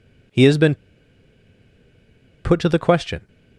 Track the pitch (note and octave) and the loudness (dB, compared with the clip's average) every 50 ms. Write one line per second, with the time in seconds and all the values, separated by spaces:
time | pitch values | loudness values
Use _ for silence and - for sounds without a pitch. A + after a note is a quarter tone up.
0 | _ _ _ _ _ _ _ A#2+ B2+ C#3 D3 D3 D#3 D#3 D3 _ _ _ _ _ | _ _ _ _ _ _ _ 2 2 2 4 2 0 0 -2 _ _ _ _ _
1 | _ _ _ _ _ _ _ _ _ _ _ _ _ _ _ _ _ _ _ _ | _ _ _ _ _ _ _ _ _ _ _ _ _ _ _ _ _ _ _ _
2 | _ _ _ _ _ _ _ _ _ - F3 E3 - E3 D#3+ E3 - - F3 E3 | _ _ _ _ _ _ _ _ _ -2 -2 -2 0 -2 -2 -2 0 0 -2 -2
3 | - - - - _ _ _ _ _ _ _ | -2 -10 -14 -14 _ _ _ _ _ _ _